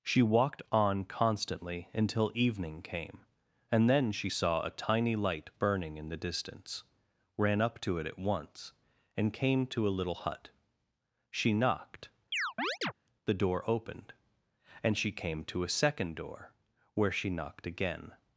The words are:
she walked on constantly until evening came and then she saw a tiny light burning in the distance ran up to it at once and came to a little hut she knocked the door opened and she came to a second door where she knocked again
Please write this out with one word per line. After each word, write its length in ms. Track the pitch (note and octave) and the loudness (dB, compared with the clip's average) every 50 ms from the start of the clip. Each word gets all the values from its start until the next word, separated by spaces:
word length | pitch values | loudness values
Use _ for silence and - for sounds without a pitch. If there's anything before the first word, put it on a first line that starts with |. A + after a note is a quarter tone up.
| _ | _
she 180 | - - C3 | 4 4 6
walked 420 | A#2+ G#2+ A2 A2+ B2+ D3 - - - _ | 6 8 6 6 4 4 0 -10 -4 _
on 340 | - A2 G#2 G2+ G2 G2 F#2+ | 4 6 6 6 4 0 -2
constantly 800 | - - - A#2 A2+ G#2+ G2+ - - F2+ E2 E2+ F2 F2 F2 F2 - - | -6 0 2 2 2 2 0 -2 -6 -6 -6 -4 -6 -6 -6 -8 -4 0
until 380 | A2+ A2 G2+ - A2+ A2 G#2 - | 2 2 2 4 2 0 2 2
evening 480 | A#2 B2 B2 A2 G2 F2 D#2 D#2 D#2+ | 0 0 0 0 -2 -6 -6 -8 -10
came 420 | F#2 - - E2+ D#2 - - - - _ _ _ _ _ _ _ _ _ | -10 -8 -8 -8 -8 -8 -14 -20 -20 _ _ _ _ _ _ _ _ _
and 160 | A#2+ A2+ A2+ A#2+ | 4 6 6 8
then 220 | C3 D3 C3+ A2 | 6 6 4 2
she 200 | G2+ - - F#2+ | -2 -2 -4 -4
saw 340 | - - F#2+ E2+ E2 D#2+ - | -2 0 0 2 2 0 -2
a 60 | - | -4
tiny 460 | - - - - A2 A#2 A#2 A#2 A2+ | -6 -4 0 0 2 2 2 0 0
light 340 | G#2+ G2+ F#2+ E2+ D#2 - - _ _ | 0 0 -2 -2 -4 -8 -16 _ _
burning 380 | G2+ G2+ G2+ F#2+ F2 D#2 D#2 | 0 2 2 0 -2 -6 -8
in 100 | D#2 D#2 | -8 -8
the 100 | D#2 E2 | -8 -6
distance 680 | D#2+ - F2 E2+ - - - D#2+ - - - - - - _ _ _ _ _ _ _ _ _ _ | -4 -4 -4 -4 -6 -8 -10 -14 -14 -14 -12 -14 -14 -14 _ _ _ _ _ _ _ _ _ _
ran 220 | - G#2 G#2 G#2 G#2 | 2 2 4 4 4
up 200 | A2 A#2 - - | 2 0 0 -4
to 160 | - G#2 F2+ | -2 -2 -2
it 80 | E2 D#2 | -2 -2
at 120 | - - | -6 -8
once 540 | - F#2+ G2+ G2+ D#2+ D2 - _ - - - _ _ _ _ _ _ _ _ _ | -4 -2 -2 -2 -2 -4 -10 _ -18 -18 -18 _ _ _ _ _ _ _ _ _
and 160 | - G#2+ G#2+ G#2 | 0 0 0 0
came 320 | - C3 C3+ C3+ C3 C3 | 0 0 2 2 2 0
to 200 | B2+ - A#2+ G#2+ | 0 -2 0 0
a 100 | G2+ F#2+ | 0 0
little 180 | F#2 F2+ F2+ E2+ | 0 -2 -2 -4
hut 340 | - - D#2+ D2 - - - _ _ _ _ _ _ _ _ _ _ _ _ _ _ _ _ | -4 -4 -6 -6 -6 -14 -20 _ _ _ _ _ _ _ _ _ _ _ _ _ _ _ _
she 220 | - - - A#2+ G#2 | -8 0 2 2 4
knocked 560 | G#2 B2 B2+ F2 D2 - _ - - - - _ _ _ _ - - C6+ - - - C4 G4+ D#5 F5+ - - - _ _ _ _ _ _ | 4 4 2 2 0 -6 _ -20 -20 -20 -20 _ _ _ _ -6 -4 -4 -4 -4 -4 -4 -4 -4 -4 -6 -8 -8 _ _ _ _ _ _
the 80 | - G#2 | -2 0
door 340 | F#2 G#2 F#2 F2+ F2+ - - | 0 2 0 0 0 0 0
opened 460 | A2+ A2+ - - - - - - - _ _ _ _ _ _ _ _ _ _ - - - | 0 0 -2 -8 -14 -14 -16 -18 -20 _ _ _ _ _ _ _ _ _ _ -20 -14 -2
and 140 | - A2+ G#2+ | 0 0 0
she 160 | - - G#2+ | 0 -2 -4
came 320 | - - - F2 D#2 D#2 D#2+ | -4 -4 -6 -4 -4 -6 -8
to 180 | - - F2+ F2+ | -6 -4 -4 -2
a 40 | E2+ | -2
second 480 | - - - D3 D3 - G2+ E2+ D#2+ | 0 0 0 0 0 -2 -6 -6 -6
door 380 | D#2+ D#2 D2+ D2+ - - - _ _ _ _ _ _ _ _ _ | -8 -10 -10 -12 -14 -16 -20 _ _ _ _ _ _ _ _ _
where 180 | G#2+ G#2 F#2+ | 0 0 2
she 180 | - - - G2+ | 0 -2 -4 -4
knocked 360 | F2+ E2+ D2 C#2+ - - - | -4 -4 -6 -8 -10 -10 -12
again 480 | F2+ F2 - G2 F2+ D#2+ - D#2 - - _ _ _ _ | -10 -6 -4 -4 -4 -4 -6 -12 -16 -18 _ _ _ _